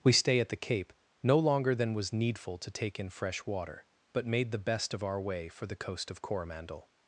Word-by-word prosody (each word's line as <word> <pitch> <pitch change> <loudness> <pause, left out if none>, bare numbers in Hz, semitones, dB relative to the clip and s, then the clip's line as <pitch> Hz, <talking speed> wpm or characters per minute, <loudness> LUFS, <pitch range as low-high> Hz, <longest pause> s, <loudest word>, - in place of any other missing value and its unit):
We 130 - +10
stay 125 +1 +8
at 120 - +1
the - - -2
Cape 100 -8 -2 0.3
no 135 +4 +8
longer 140 -4 +5
than 120 -2 +1
was 105 -2 -2
needful 110 -5 -1
to 105 - -8
take 105 -1 -4
in 95 -2 -5
fresh 95 0 -4
water, 90 -7 -6 0.3
but - - 0
made 120 0 +1
the 115 - -2
best 110 +3 0
of 105 -3 -5
our 100 0 -1
way 90 -4 -4
for - - -9
the - - -7
coast - - -5
of - - -10
Coromandel. 80 -1 -6
105 Hz, 230 wpm, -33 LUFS, 95-120 Hz, 0.3 s, We